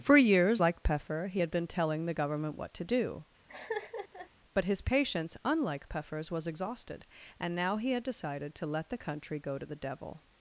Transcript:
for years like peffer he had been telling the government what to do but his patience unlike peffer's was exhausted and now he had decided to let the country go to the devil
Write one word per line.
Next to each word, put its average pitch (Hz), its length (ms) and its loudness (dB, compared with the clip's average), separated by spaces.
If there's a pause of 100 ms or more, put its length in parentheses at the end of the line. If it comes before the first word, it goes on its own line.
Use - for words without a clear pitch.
for 285 160 10
years 208 460 8
like 175 240 4
peffer 156 440 0
he 190 120 -2
had 170 140 2
been 170 180 0
telling 160 360 0
the 170 80 -2
government 151 440 -2
what - 160 -8
to - 120 -8
do 175 380 0 (1300)
but 190 120 0
his 196 140 0
patience 247 640 -2
unlike 247 440 -2
peffer's 156 420 -6
was 160 160 -2
exhausted 185 600 -8 (340)
and 175 160 -2
now 180 200 0
he 226 140 -2
had 247 140 0
decided 147 500 -6
to - 120 -6
let 156 220 -2
the 247 100 -6
country 151 420 -6
go 139 180 -4
to - 80 -8
the 147 80 -10
devil 139 480 -10 (180)